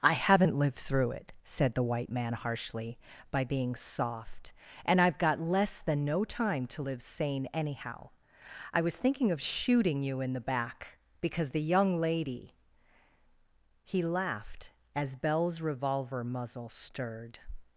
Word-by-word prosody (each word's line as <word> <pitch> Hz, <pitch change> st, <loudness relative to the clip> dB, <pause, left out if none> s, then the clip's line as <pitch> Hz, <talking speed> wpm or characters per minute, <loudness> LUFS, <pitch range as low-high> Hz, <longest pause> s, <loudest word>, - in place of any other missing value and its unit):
"I -, -, +9 dB
haven't 185 Hz, -6 st, +6 dB
lived 145 Hz, -2 st, +2 dB
through 135 Hz, -3 st, +1 dB
it," -, -, -11 dB
said 130 Hz, -4 st, +2 dB
the 125 Hz, -, +2 dB
white 120 Hz, 0 st, -2 dB
man 120 Hz, 0 st, -2 dB
harshly, 115 Hz, 0 st, -4 dB, 0.3 s
"by 135 Hz, -1 st, +1 dB
being 125 Hz, -1 st, -2 dB
soft. 115 Hz, -1 st, -5 dB, 0.3 s
And 180 Hz, +1 st, +5 dB
I've 180 Hz, -2 st, +5 dB
got 155 Hz, -3 st, +3 dB
less 190 Hz, +5 st, +1 dB
than 150 Hz, -3 st, 0 dB
no 155 Hz, +8 st, +1 dB
time 210 Hz, -, -1 dB
to 145 Hz, +4 st, -7 dB
live 135 Hz, -4 st, -5 dB
sane, 140 Hz, -3 st, -1 dB
anyhow. 150 Hz, -5 st, -5 dB, 0.6 s
I 170 Hz, -, +4 dB
was 170 Hz, 0 st, 0 dB
thinking 255 Hz, -5 st, +2 dB
of 155 Hz, -5 st, -2 dB
shooting 180 Hz, -, +3 dB
you 135 Hz, -1 st, -2 dB
in 130 Hz, -1 st, -2 dB
the 130 Hz, -, -3 dB
back, 120 Hz, 0 st, -4 dB, 0.2 s
because 165 Hz, -3 st, -1 dB
the 155 Hz, +3 st, -1 dB
young 180 Hz, +2 st, +4 dB
lady" 160 Hz, -6 st, -2 dB, 1.3 s
He 185 Hz, -3 st, -1 dB
laughed 180 Hz, +3 st, -3 dB, 0.2 s
as 140 Hz, -2 st, -3 dB
Bell's 165 Hz, +4 st, 0 dB
revolver 135 Hz, -4 st, -2 dB
muzzle 120 Hz, -1 st, -6 dB
stirred. 115 Hz, -2 st, -8 dB
140 Hz, 150 wpm, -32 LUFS, 125-170 Hz, 1.3 s, I